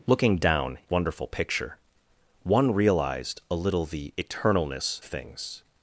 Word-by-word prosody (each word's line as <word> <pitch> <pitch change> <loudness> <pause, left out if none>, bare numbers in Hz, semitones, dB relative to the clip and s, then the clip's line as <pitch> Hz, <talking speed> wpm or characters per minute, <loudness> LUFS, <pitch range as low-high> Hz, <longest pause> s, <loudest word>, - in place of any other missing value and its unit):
Looking 125 -6 +5
down 75 -8 +2
wonderful 90 -3 -1
picture - - -3 0.7
one 135 -2 +5
realized 70 - +1
a 90 - 0
little 85 -1 0
the 75 -1 -9
'eternalness' 80 -11 0
things. - - -9
85 Hz, 115 wpm, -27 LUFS, 70-100 Hz, 0.7 s, Looking